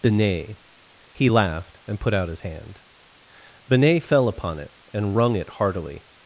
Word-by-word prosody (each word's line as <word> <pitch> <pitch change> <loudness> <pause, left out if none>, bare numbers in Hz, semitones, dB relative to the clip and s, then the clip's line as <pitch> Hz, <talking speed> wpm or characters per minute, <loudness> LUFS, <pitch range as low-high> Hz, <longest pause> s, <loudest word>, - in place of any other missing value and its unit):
Binet." 105 -3 +1 0.5
He 135 - +2
laughed, 90 -6 +1
and 105 0 -7
put 120 - -2
out 95 -4 0
his 80 0 -10
hand. 80 -6 -13 0.8
Binet 150 +5 +5
fell 135 -5 +3
upon 85 -6 -6
it - - -14 0.2
and 105 +1 -2
wrung 120 0 +4
it 90 -5 -6
heartily. - - -3
105 Hz, 155 wpm, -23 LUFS, 90-120 Hz, 0.8 s, Binet